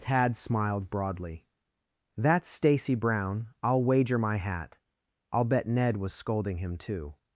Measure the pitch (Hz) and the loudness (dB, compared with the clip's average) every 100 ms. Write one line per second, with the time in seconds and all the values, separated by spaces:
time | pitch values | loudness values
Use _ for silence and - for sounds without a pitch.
0 | - 131 123 113 - 113 104 101 98 101 | 2 2 2 0 -2 0 0 -2 -4 -4
1 | 95 90 87 80 _ _ _ _ _ _ | -4 -4 -10 -12 _ _ _ _ _ _
2 | _ - 131 175 - - 151 143 - 123 | _ -2 2 2 0 2 4 4 2 0
3 | 113 110 95 104 113 _ 117 131 123 131 | 2 0 0 -4 -8 _ 0 2 4 4
4 | 123 120 107 107 92 87 80 - _ _ | 4 2 0 -2 -2 -6 -8 -16 _ _
5 | _ _ _ 120 120 127 - 120 123 104 | _ _ _ -2 2 0 2 0 2 0
6 | 95 - - 110 101 87 92 87 - 95 | -4 -4 -2 -2 -2 -4 -4 -6 -6 -6
7 | 73 - _ | -8 -14 _